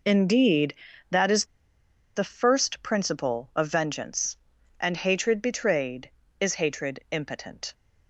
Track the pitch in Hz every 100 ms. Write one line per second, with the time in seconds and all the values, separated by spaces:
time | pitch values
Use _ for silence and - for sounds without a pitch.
0 | - 202 185 240 254 151 147 - - -
1 | _ 185 190 208 - _ _ _ _ _
2 | _ - 196 - 240 269 - - - 214
3 | 185 151 135 117 127 - 156 170 156 131
4 | 117 - - - _ _ _ _ 175 170
5 | 190 190 - 220 247 233 220 156 131 127
6 | - _ _ _ 196 - 156 - 143 135
7 | _ 160 143 123 - - - - _ _